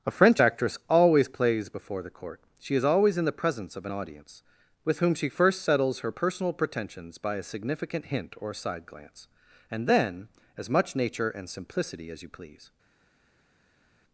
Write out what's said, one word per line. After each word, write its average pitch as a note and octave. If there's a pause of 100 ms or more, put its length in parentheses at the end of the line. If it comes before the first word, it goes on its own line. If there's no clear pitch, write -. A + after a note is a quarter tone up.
A C3+
French G#3+
actress A#2+ (100)
always D#3+
plays A2+
before F#2+
the F2
court; - (200)
she -
is B2
always F3+
in F3
the D3+
presence A#2+
of F2+
an G2
audience, E2 (420)
with D#3
whom F3
she C#3+
first F#3
settles C3+
her A2+
personal F3+
pretensions F#2+
by G#2
a F#2+
significant D3
hint G#2+
or G#2+
side E2+
glance, - (420)
and A2+
then G#2+ (300)
as F#2+
much D#3
nature A#2
and F#2+
simplicity E2+
as D#2+
you E2
please. D2+ (1400)